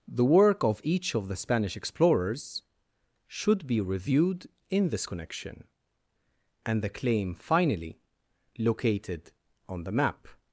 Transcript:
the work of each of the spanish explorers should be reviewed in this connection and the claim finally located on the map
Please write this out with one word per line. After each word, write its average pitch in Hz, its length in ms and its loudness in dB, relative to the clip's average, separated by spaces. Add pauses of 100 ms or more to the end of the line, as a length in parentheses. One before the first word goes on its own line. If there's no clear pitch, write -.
the 123 180 0
work 196 380 6
of 107 200 0
each 175 320 -2
of 101 120 -2
the 95 80 -4
spanish 110 420 -2
explorers 123 840 0 (640)
should 196 380 0
be 120 140 2
reviewed 127 680 0 (220)
in 190 200 2
this 107 180 -4
connection - 600 -10 (1000)
and 110 180 0
the 104 60 -4
claim 104 460 -2
finally 113 640 -2 (580)
located 110 760 -2 (360)
on 90 160 -8
the 92 80 -6
map 120 360 -2 (240)